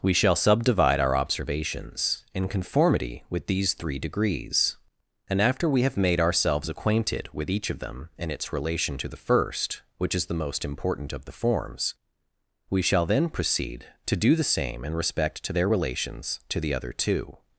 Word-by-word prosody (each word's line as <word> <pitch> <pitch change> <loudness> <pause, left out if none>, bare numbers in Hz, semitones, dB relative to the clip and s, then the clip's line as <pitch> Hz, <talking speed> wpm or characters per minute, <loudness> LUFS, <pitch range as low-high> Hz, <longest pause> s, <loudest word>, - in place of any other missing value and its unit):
We 95 0 +4
shall 90 0 +5
subdivide 105 +1 +5
our 65 0 +3
observations, 70 +2 -1
in 95 0 -1
conformity 90 -10 +1
with 85 -4 -4
these 95 -1 +1
three 70 -5 -5
degrees, 100 -2 +1 0.5
and 95 - +1
after 130 +10 +3
we 130 -4 +3
have 135 -1 +1
made 90 -3 +3
ourselves 85 -2 +3
acquainted 110 +7 -1
with 75 +4 -4
each 105 +2 -1
of - - -3
them 65 +6 -10
in 80 -2 -5
its 75 - -5
relation 75 -1 -1
to 65 - -4
the - - -12
first, - - 0 0.2
which 90 +1 0
is 90 -2 +1
the 90 - -5
most 80 -4 -3
important 70 +1 -4
of 70 0 -9
the - - -12
forms, 120 -5 -1 0.8
we 95 -1 +2
shall 85 -1 +3
then 165 - +2
proceed - - -1 0.2
to - - +2
do 115 +8 +5
the 160 - +1
same - - 0
in 80 +3 -4
respect 80 -2 -1
to 95 - -3
their 90 +2 +2
relations 90 - -1
to 85 - -2
the 75 -3 -1
other 60 -2 -5
two. - - -1
85 Hz, 180 wpm, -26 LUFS, 75-100 Hz, 0.8 s, shall